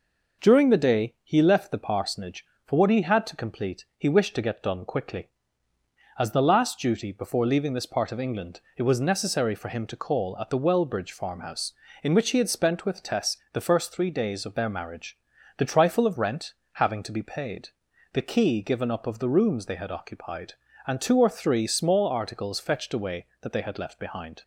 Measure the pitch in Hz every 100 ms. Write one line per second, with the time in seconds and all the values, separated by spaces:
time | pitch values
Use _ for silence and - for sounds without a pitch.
0 | _ _ _ _ 202 262 277 202 139 110
1 | 117 _ _ 151 160 196 - - - 101
2 | 95 - 92 - _ _ _ 143 196 226
3 | 165 214 220 - 113 - 98 90 - _
4 | 143 175 190 - 110 - 104 92 92 143
5 | - 95 - _ _ _ _ _ _ _
6 | _ - 117 139 139 196 151 - 127 110
7 | 104 95 101 123 120 139 147 123 - 127
8 | 110 117 131 107 87 90 _ - 127 127
9 | 143 190 196 151 117 101 - 117 110 -
10 | - 139 92 - 110 131 151 180 151 107
11 | 90 - 92 87 80 82 - _ - -
12 | 143 180 - 254 214 - 165 170 202 180
13 | - 104 - - _ 123 - 170 - -
14 | 180 143 107 98 104 104 113 95 85 85
15 | - _ _ _ - - 135 156 170 -
16 | 233 139 104 139 - _ _ - 110 107
17 | 101 107 107 - 131 87 - _ _ _
18 | _ 135 - - 202 113 101 120 120 113
19 | 123 110 127 151 226 127 98 92 98 87
20 | - 101 - 85 90 - _ - - 131
21 | - 254 233 - 160 117 110 - 165 196
22 | 196 123 107 - 101 98 - 147 - 123
23 | 98 87 - _ 113 113 101 101 90 -
24 | 98 95 82 -